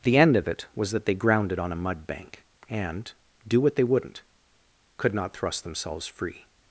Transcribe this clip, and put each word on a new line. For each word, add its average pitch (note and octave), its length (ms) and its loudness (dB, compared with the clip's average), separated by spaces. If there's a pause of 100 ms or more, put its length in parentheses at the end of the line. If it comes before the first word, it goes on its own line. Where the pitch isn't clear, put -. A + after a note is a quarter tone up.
The B2 140 4
end D3+ 180 8
of F2+ 120 2
it - 180 -6 (100)
was G2+ 160 -2
that G#2+ 140 -4
they G2+ 80 2
grounded G2+ 460 2
on F2 120 -4
a E2+ 40 -6
mud E2+ 320 -6
bank, - 360 -12 (260)
and, G2 420 -8 (360)
do A#2 140 4
what C#3+ 140 2
they C3+ 80 4
wouldn't, B2 400 0 (720)
could A2 160 0
not F#2+ 200 -4
thrust - 300 -4
themselves D#2+ 440 -8
free. - 380 -10 (240)